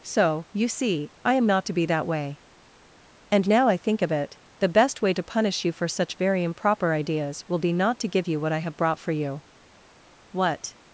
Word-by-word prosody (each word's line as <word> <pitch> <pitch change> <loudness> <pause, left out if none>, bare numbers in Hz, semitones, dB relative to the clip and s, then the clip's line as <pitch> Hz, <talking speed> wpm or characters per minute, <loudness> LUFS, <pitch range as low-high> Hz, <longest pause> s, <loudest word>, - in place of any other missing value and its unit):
So, 165 -6 +1
you 220 +2 0
see, 195 - -2
I 245 - +4
am 260 -3 +3
not 190 -3 +3
to 205 - -4
be 175 -2 +1
that 160 -2 0
way. 145 -3 -4 0.9
And 200 -1 +4
now 235 +4 +6
I 210 - +5
think 215 +3 -1
of 170 -2 0
it, 145 -2 -3 0.2
the 195 -2 +3
best 225 +9 +4
way 195 -3 +3
to 180 - -4
punish 215 -2 -1
you 175 - +1
for 170 +1 -4
such 175 +2 -3
very 185 0 +1
improper 175 0 +1
ideas 150 -1 -3
will 175 -1 -1
be 175 0 0
not 215 +7 +1
to 225 - -2
give 185 -3 -1
you 155 -2 -1
what 155 +1 -2
I 155 - 0
have 165 -1 -7
brought 160 -2 +1
for 165 - -5
you." 145 -2 -4 0.9
"What! - - -2
175 Hz, 220 wpm, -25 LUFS, 160-205 Hz, 0.9 s, now